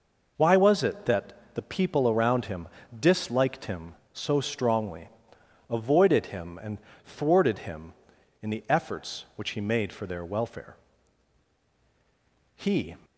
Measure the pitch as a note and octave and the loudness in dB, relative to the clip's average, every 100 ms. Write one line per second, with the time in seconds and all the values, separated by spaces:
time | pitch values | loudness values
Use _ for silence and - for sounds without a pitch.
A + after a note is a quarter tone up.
0 | _ _ _ - D#3+ F#3+ G3+ G3+ A#2 - | _ _ _ 0 6 8 6 4 0 -2
1 | - G#2 - - - - - - F#3 D3+ | 0 0 -2 -20 -10 -10 -6 -2 0 2
2 | B2 A2 A#2 B2 A2+ F2+ E2+ - - A2+ | 2 2 2 2 -2 -8 -10 -16 -20 2
3 | D3 F#3 - A#2+ C3+ - - F2+ E2 - | 2 2 0 2 2 0 -8 -8 -8 -18
4 | _ - - C#3+ C3+ - A#2+ A2+ G#2+ E2 | _ -12 -2 0 -2 -2 0 0 -2 -10
5 | E2 _ _ - _ _ _ A#2 A2 D3+ | -16 _ _ -20 _ _ _ -6 2 4
6 | G3 C3 - F#2+ E2+ E2+ G#2+ G#2 - - | 6 4 0 -10 -10 -12 -10 -10 -12 -20
7 | - - D3+ F3+ C#3+ G2 G#2 D#2+ D#2+ - | -20 -4 2 4 4 0 -8 -12 -14 -20
8 | _ _ _ _ G#2+ G#2+ - D3+ - F#2 | _ _ _ _ -6 -6 0 0 0 -10
9 | - - - - G#2 A2 G2+ A#2 G2 - | -10 -14 -16 -10 -8 -6 -2 -2 -2 -8
10 | F#2+ F2 E2+ G#2 A#2 - - - _ _ | -10 -8 -6 -6 -6 -10 -18 -20 _ _
11 | _ _ _ _ _ _ _ _ _ _ | _ _ _ _ _ _ _ _ _ _
12 | _ _ _ _ _ _ G3 F#3+ D#2 - | _ _ _ _ _ _ -2 -2 -4 -12
13 | _ | _